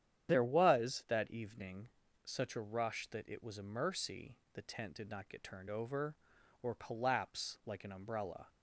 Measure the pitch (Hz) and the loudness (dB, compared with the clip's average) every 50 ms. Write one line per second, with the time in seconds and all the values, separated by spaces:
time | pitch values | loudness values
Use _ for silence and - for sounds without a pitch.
0 | _ _ _ _ _ - 151 127 120 123 135 165 185 180 147 120 113 127 - - | _ _ _ _ _ 4 6 6 6 6 6 8 10 10 8 8 6 0 -2 -6
1 | - - 117 110 104 - - 117 110 95 110 120 101 92 92 95 107 - _ _ | -2 0 2 2 2 0 -2 -6 -6 -6 -8 -8 -8 -8 -8 -10 -12 -12 _ _
2 | _ _ _ _ _ - - - 127 - - 123 107 104 110 117 117 113 - - | _ _ _ _ _ -6 -2 -2 -2 0 -2 -6 -4 -2 2 2 2 2 0 -2
3 | - - - 90 - - 104 - - 117 101 101 98 101 107 117 143 185 190 - | -6 -4 -6 -6 -6 -6 -8 -6 -6 -8 -6 -6 -6 -4 -2 0 0 0 0 -2
4 | - - 98 90 - - 120 _ _ _ _ - - - - - 113 95 76 - | -4 -4 -6 -8 -10 -12 -14 _ _ _ _ -12 -12 -8 -6 -6 -6 -6 -6 -10
5 | 107 101 110 98 95 _ - - - - - 95 92 101 104 110 117 117 139 139 | -8 -6 -6 -8 -8 _ -12 -12 -10 -10 -10 -10 -6 -4 -2 -2 -2 -2 -2 -2
6 | 147 151 151 _ _ _ - - - - - _ - 123 107 _ - - 120 113 | -2 -2 -4 _ _ _ -20 -20 -20 -20 -16 _ -4 -4 -2 _ -6 -6 -4 2
7 | 120 131 127 113 95 - - - - - - - _ 117 104 98 - 101 95 95 | 4 4 4 4 2 -2 -6 -6 -6 -6 -8 -10 _ -8 -8 -6 -6 -8 -8 -8
8 | 98 110 113 107 101 87 80 - - - _ _ | -4 -2 -2 0 0 -2 -4 -8 -14 -18 _ _